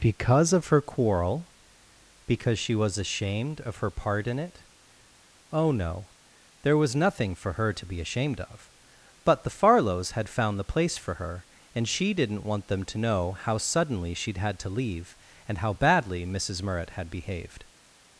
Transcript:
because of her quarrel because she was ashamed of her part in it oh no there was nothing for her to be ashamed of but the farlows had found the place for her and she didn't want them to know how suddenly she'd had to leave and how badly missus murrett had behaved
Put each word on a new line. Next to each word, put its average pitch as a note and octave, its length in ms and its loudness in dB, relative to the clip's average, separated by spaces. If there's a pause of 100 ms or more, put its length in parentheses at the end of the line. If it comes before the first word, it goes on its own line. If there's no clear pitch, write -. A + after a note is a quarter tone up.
because C3+ 500 4
of F3+ 180 2
her D3 120 6
quarrel A2 640 0 (760)
because A#2 320 0
she - 160 -2
was G#2+ 240 2
ashamed G#2+ 640 -4
of A#2 160 -8
her G#2 140 -2
part G#2 340 -2
in A#2+ 140 -2
it F3 240 -10 (920)
oh D#3+ 180 4
no F#2 360 -2 (560)
there C#3+ 120 6
was D3+ 200 4
nothing C#3+ 400 2
for - 180 -4
her A2 180 0
to - 140 -8
be F2 160 -6
ashamed A#2+ 400 -2
of - 300 -14 (520)
but D#3+ 200 4
the - 80 -4
farlows A#2+ 600 4
had A2 160 -4
found G#2+ 300 0
the G2 140 -6
place E3+ 260 0
for - 180 -6
her F2 320 -8 (280)
and A#2 120 0
she F#3+ 280 -2
didn't G#2+ 300 0
want G#2 240 -4
them F#2+ 160 -2
to - 140 -6
know G2+ 440 0
how A2 160 0
suddenly A2 560 -2
she'd G2+ 240 -6
had G2+ 220 -2
to G2+ 100 -6
leave F#2+ 480 -6 (300)
and G2 100 -4
how G#2+ 140 -2
badly G2+ 560 2
missus F#2+ 360 -4
murrett F2+ 280 -4
had E2+ 180 -8
behaved F2 560 -8 (560)